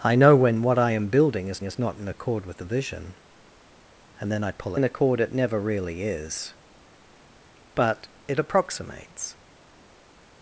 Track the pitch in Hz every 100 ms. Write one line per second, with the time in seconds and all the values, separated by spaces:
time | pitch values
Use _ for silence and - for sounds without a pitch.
0 | 113 123 139 143 127 113 120 123 120 110
1 | 101 127 156 107 95 92 98 - 117 101
2 | 98 87 - 113 92 87 90 123 135 85
3 | 82 - - - - - - - - -
4 | - - 104 104 101 - 104 90 127 -
5 | 135 120 113 127 123 110 104 104 90 82
6 | 104 82 78 - - - _ - - -
7 | - - - - - - - - 117 110
8 | - - - 139 147 196 - - - 65
9 | - - - - - - - - - -
10 | - - - -